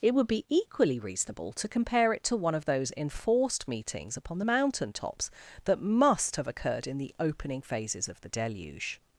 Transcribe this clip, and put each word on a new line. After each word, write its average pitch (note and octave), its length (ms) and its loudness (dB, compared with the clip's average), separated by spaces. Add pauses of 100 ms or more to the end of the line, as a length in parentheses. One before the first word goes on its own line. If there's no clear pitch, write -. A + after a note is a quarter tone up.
It A#3+ 140 4
would C4 120 6
be A3 220 0
equally B3+ 500 4
reasonable F#2+ 540 -6
to - 140 -6
compare A#3 460 2
it - 120 -6
to A#3+ 100 2
one E3+ 200 0
of D#3 100 -2
those C3+ 320 2
enforced A3+ 680 2
meetings G#2+ 500 -6
upon E3 220 -6
the G3+ 60 0
mountain A#3+ 480 2
tops - 380 -6 (360)
that G3 160 2
must A3+ 560 4
have C3+ 100 -4
occurred B2 400 -2
in C3+ 100 -4
the C#3 220 -6
opening C#3+ 420 -2
phases A2 460 -4
of F2+ 140 -12
the - 80 -12
Deluge. F#2+ 680 -6 (180)